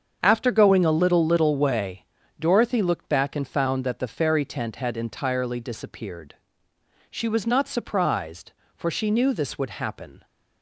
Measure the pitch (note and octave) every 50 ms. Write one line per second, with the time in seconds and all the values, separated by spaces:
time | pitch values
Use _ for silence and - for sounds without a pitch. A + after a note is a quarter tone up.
0 | _ _ _ _ - F#3 A3+ - - B3+ G3 A3 G#3+ G3+ F#3+ F#3 F3 D#3+ D#3 D#3+
1 | F3+ F3+ F3+ E3+ D#3+ D#3 E3+ E3+ D#3+ D3+ D3 C3+ C#3+ C#3 B2+ A2 G2+ F#2+ F#2 -
2 | _ _ _ _ _ _ _ - C#3+ E3 F#3 G#3 A#3+ A#3 - A3+ F#3+ F3 E3+ _
3 | _ _ D3+ C3+ C#3 C#3 - D3 C#3+ - - D3 C3+ C3 C3+ C3 B2+ B2+ A#2+ _
4 | C3 A#2 - - E3 D#3 D#3+ D3+ C#3+ - - C#3 A#2+ A2+ G#2 - C3+ B2 A2+ A2+
5 | A#2 A2+ - - C#3+ C3 B2+ B2+ B2+ A#2+ B2 B2 A#2 - A2+ - - - - -
6 | A2+ G2 F2 E2+ D#2 D2 - _ _ _ _ _ _ _ _ _ _ _ _ _
7 | _ _ - - A#3 A3+ G#3+ A3+ F#3 A3+ A#3 C4 C#4 - - A#3 A3 - - G3
8 | F3 D#3 A#2+ G2 E2+ D#2+ E2+ - - - _ _ _ _ _ _ - E3+ - -
9 | A3 G#3+ G#3+ A#3 B3+ C#4 B3 F3 D3 - - - C3+ A#2 - - C3 A2+ - -
10 | F2+ D2 C#2 G2 _ _ _ _ _ _ _ _